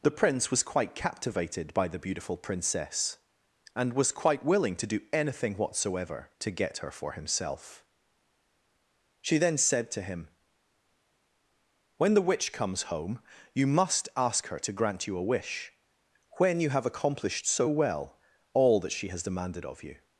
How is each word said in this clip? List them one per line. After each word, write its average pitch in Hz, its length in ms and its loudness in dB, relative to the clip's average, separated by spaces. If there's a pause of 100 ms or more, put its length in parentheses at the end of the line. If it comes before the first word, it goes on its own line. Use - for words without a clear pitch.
The 147 80 6
prince 143 380 2
was 127 140 2
quite - 320 0
captivated - 800 -4
by 92 120 4
the 85 120 -6
beautiful 90 360 -4
princess, - 840 -4 (560)
and 127 180 0
was 131 180 2
quite - 320 2
willing 143 340 2
to 113 100 -6
do 107 140 0 (120)
anything 135 420 0
whatsoever 90 840 -4
to - 100 -4
get 92 300 -4
her 71 100 -8
for 73 220 -8
himself. - 720 -6 (1400)
She - 160 2
then 156 220 2
said 120 320 2
to 107 100 -6
him, 90 280 -8 (1700)
'When 202 180 6
the 190 120 6
witch - 240 2
comes 92 420 -4
home 85 300 -4 (320)
you 135 140 2
must 170 480 2
ask 123 320 0
her - 120 -8
to - 140 -6
grant 101 320 0
you 98 120 -4
a 90 60 -2
wish, - 500 -2 (640)
when 175 240 4
you 156 80 2
have 135 160 2
accomplished - 600 -2
so - 220 2
well 131 500 0 (360)
all 127 260 8
that - 140 -4
she - 160 -6
has 90 140 -6
demanded 90 420 -4
of 65 180 -12
you. 71 180 -14 (180)